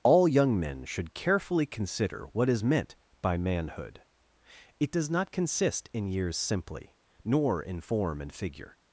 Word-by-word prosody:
All 175 +2 +9
young 140 - +5
men 70 -6 -5
should 85 +3 -6
carefully 175 -4 +2
consider 105 -8 -3
what 120 +4 +2
is 115 -4 +2
meant 145 +5 +2 0.3
by 90 -2 +1
manhood. 85 -3 -4 0.8
It 150 - 0
does 165 -3 -1
not 180 +3 0
consist 180 +1 0
in 110 -4 -3
years 95 -3 -2
simply, 90 +3 -3 0.3
nor 135 +4 +2
in 90 -3 -8
form 85 -6 -2
and 70 0 -10
figure. - - -9
110 Hz, 155 wpm, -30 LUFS, -, 0.8 s, All